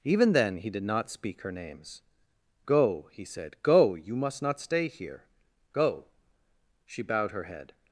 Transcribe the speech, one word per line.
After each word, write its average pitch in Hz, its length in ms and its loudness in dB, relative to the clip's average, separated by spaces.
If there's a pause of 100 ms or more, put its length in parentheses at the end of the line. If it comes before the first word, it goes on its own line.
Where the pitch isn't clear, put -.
Even 208 300 4
then 107 240 4
he 95 120 -6
did 98 140 -4
not 107 260 0
speak - 340 -10
her 95 100 -6
names. 78 500 -14 (640)
"Go," 117 460 2
he 98 140 -14
said. - 380 -12
"Go, 147 320 6
you 87 200 -10
must 135 260 -4
not 143 180 -4
stay 165 280 -4
here. 71 380 -14 (480)
Go!" 127 320 0 (800)
She - 160 -12
bowed 107 300 -2
her 98 140 -8
head. 82 300 -14 (180)